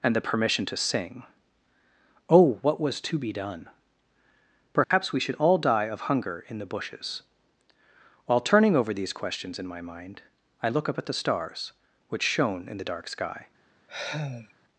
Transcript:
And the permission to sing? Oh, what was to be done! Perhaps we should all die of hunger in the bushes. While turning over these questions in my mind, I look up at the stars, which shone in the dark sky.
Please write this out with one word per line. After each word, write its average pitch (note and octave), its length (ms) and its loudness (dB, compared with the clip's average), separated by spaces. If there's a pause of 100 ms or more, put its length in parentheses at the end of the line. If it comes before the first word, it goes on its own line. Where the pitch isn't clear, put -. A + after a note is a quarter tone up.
And A#2 120 2
the A2 60 2
permission A2 440 0
to - 120 -6
sing? A#2+ 460 -4 (1040)
Oh, D#3+ 320 8
what D3 180 0
was C#3+ 220 -2
to - 180 -4
be A#2+ 120 -4
done! G2 380 -8 (1040)
Perhaps F#3 400 2
we C#3 60 0
should - 160 -4
all F3 220 4
die A#2+ 280 2
of A2 160 -8
hunger G2+ 460 -2
in A2 100 -12
the G2+ 80 -8
bushes. - 560 -10 (1040)
While A#2+ 140 4
turning G#3 360 6
over A2 180 2
these G2 200 -4
questions F#2 460 -8
in F#2 80 -8
my F2 140 -10
mind, F2 400 -14 (420)
I A#2 60 0
look D3 200 0
up D3+ 100 -4
at - 80 -8
the D3 80 -6
stars, - 600 -4 (340)
which - 160 -4
shone G2 460 0
in G#2+ 80 -8
the F#2+ 60 -8
dark F2 240 -6
sky. - 400 -8 (1300)